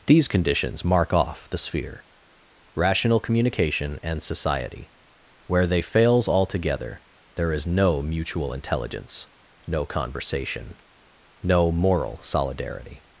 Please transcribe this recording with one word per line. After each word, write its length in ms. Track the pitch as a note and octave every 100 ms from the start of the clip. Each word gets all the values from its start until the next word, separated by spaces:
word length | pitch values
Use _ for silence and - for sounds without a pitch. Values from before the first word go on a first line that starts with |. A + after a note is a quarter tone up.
| -
These 200 | D#3+ D3
conditions 560 | F#2+ D#2 C#2+ C2 -
mark 300 | E2+ F2+ E2
off 360 | F2+ C2+ - -
the 80 | F2+
sphere 480 | - - C#2+ - _ _ _ _ _ _ _
rational 460 | - F2+ F#2+ A#2 A2+
communication 800 | - A2+ A#2+ - D#2+ - D2 D2
and 220 | E2 D#2+
society; 640 | - - - C#2 A#1 A1 - _ _ _ _ _
where 220 | - F2+ F2+
they 140 | F2
fails 460 | - A2 A#2 B2 A2+
altogether 760 | F#2 F#2+ F#2 D#2+ C2+ A#1 - _ _ _
there 180 | - E2
is 140 | D#2 D#2+
no 340 | F2+ F#2+ D2
mutual 520 | D2 D#2+ E2 F2 C#2+
intelligence, 760 | C2 - C#2+ A1+ A1 - - - _ _ _ -
no 180 | D#2+
conversation, 920 | C#2+ - B1+ B1+ - C#2 B1+ - A#1 - _ _ _ _ _ _
no 280 | F2+ F2+ E2+
moral 480 | E2+ F#2+ F2 A#1 -
solidarity. 800 | - D#2+ C#2 C2+ B1 - - - _ _